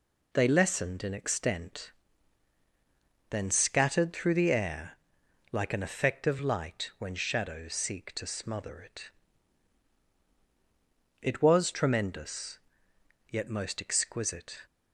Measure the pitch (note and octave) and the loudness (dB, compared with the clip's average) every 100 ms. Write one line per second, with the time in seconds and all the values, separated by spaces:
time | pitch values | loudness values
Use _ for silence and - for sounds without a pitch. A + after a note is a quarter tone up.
0 | _ _ _ - B2 D#3 F#3 - F2 F2+ | _ _ _ 4 6 6 4 0 -4 -4
1 | G2+ G2 - - C3 F2 E2+ - - _ | -4 -6 -4 -2 -2 -2 -8 -12 -16 _
2 | _ _ _ _ _ _ _ _ _ _ | _ _ _ _ _ _ _ _ _ _
3 | _ _ _ G#2+ G2 - - C#3 C3+ - | _ _ _ -2 0 0 2 4 4 4
4 | E3+ - F3 E3+ F3 B2 F#2 D2+ D#2+ - | 0 0 2 4 4 4 0 -6 -10 -16
5 | _ _ _ _ _ A2 G2 G#2 F#2+ - | _ _ _ _ _ -4 -2 -2 -4 0
6 | C#3 - - C3+ C#3 G#2 E2 - - _ | 0 2 -2 0 0 -2 -2 -8 -12 _
7 | G2 F#2 - A#2+ F#2 D#2+ E2 - - F#2+ | -8 -4 -2 -2 -2 -8 -8 -6 -6 -6
8 | - - F2+ - - G#2+ - - - - | -10 -10 -8 -8 -6 -6 -6 -14 -16 -16
9 | - _ _ _ _ _ _ _ _ _ | -18 _ _ _ _ _ _ _ _ _
10 | _ _ _ _ _ _ _ _ _ _ | _ _ _ _ _ _ _ _ _ _
11 | _ _ C3 - D3+ F3 F3 - C#3+ A#2 | _ _ -2 6 8 8 4 0 2 4
12 | G2 F2 D2+ - - - _ _ _ _ | 0 -4 -10 -10 -12 -16 _ _ _ _
13 | _ _ _ A2+ G2+ G#2+ F#2+ - - - | _ _ _ -6 -2 -4 -4 -6 -2 0
14 | - A#2+ G#2+ F2 - - - _ _ | 0 -2 -4 -4 -14 -16 -18 _ _